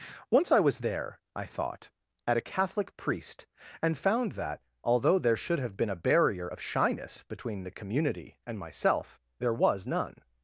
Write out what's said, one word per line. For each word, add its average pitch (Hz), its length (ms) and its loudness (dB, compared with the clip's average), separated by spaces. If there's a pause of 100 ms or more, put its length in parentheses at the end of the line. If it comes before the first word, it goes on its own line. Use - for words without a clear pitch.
(300)
Once 294 200 6
I 247 80 8
was 151 200 4
there, 92 420 -4 (140)
I 101 100 -6
thought, - 460 -6 (340)
at 120 140 2
a - 20 2
Catholic - 600 -2
priest, - 500 -6 (340)
and 165 160 2
found 214 360 0
that, 80 280 -4 (220)
although 123 340 4
there 123 180 4
should 170 220 -2
have 120 180 -4
been 110 140 0
a 98 60 -2
barrier 123 520 2
of - 140 -6
shyness - 640 -2
between 104 400 -6
the 90 80 -8
community 107 720 -2
and 110 140 -6
myself, 87 640 -2 (180)
there 120 140 0
was 120 340 0
none. 139 280 -4 (280)